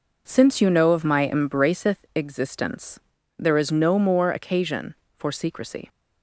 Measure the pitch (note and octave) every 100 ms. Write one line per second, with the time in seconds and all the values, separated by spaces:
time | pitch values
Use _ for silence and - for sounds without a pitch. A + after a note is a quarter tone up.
0 | _ _ - - C4+ - G3 E3+ E3 E3+
1 | D#3 C#3+ C#3+ D3 C#3+ C#3 C#3+ F3+ G#3 G3
2 | _ D#3+ D3 C#3 C3+ - G#2 - - -
3 | _ _ _ - E3 D3+ D3 D#3 D#3+ G3
4 | G3 F3+ F3+ - - F3+ E3+ C3 - -
5 | _ _ D3 - E3 - - - - _
6 | _ _